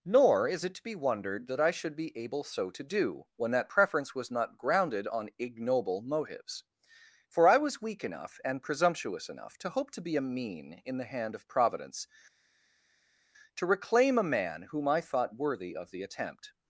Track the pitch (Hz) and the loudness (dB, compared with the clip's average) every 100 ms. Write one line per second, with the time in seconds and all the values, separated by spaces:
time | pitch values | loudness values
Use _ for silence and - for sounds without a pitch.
0 | 170 240 240 101 123 180 180 185 233 202 | 6 6 8 6 4 0 -4 -6 -12 -2
1 | 135 107 98 101 123 131 160 175 165 151 | 0 0 -2 -4 -4 2 2 2 -6 -6
2 | 160 113 117 139 - - 92 - 139 202 | -8 -8 -6 -6 -6 -4 -4 -6 -4 0
3 | 127 76 - - 117 123 - - 196 151 | 0 -2 -16 -6 0 0 2 4 4 2
4 | 139 135 120 120 117 - 123 180 175 104 | -4 -8 -4 -2 -2 -2 2 2 2 -2
5 | 104 113 107 - 123 113 117 127 98 92 | -2 -4 -6 -8 -8 -4 0 2 2 -4
6 | 120 151 147 - - - _ _ _ - | -2 -4 -4 -10 -12 -14 _ _ _ -20
7 | - _ _ - 170 254 294 - 220 208 | -20 _ _ 6 8 8 4 -2 -8 -6
8 | 110 76 71 - - 135 - 143 175 165 | -8 -8 -12 -6 -4 -4 -4 2 2 2
9 | 117 82 - 64 - - 180 262 277 - | -6 -6 -10 -14 -16 -10 -4 -4 -6 -8
10 | 175 151 135 127 117 82 71 85 127 131 | -4 -2 -2 -4 -6 -8 -14 -14 -8 -8
11 | 120 135 110 107 _ 135 117 87 69 - | -6 -6 -6 -8 _ 4 4 2 -10 -12
12 | - - - _ _ _ _ _ _ _ | -14 -18 -20 _ _ _ _ _ _ _
13 | _ _ _ - - - 175 196 - 233 | _ _ _ -20 -18 -6 0 0 4 4
14 | 269 247 180 120 90 80 90 151 143 160 | 4 2 2 0 0 -6 -8 -4 0 0
15 | - 131 120 113 147 113 92 - 87 90 | 0 -2 -2 -2 -4 -4 -6 -10 -10 -10
16 | 98 - 95 67 - _ | -10 -8 -8 -8 -20 _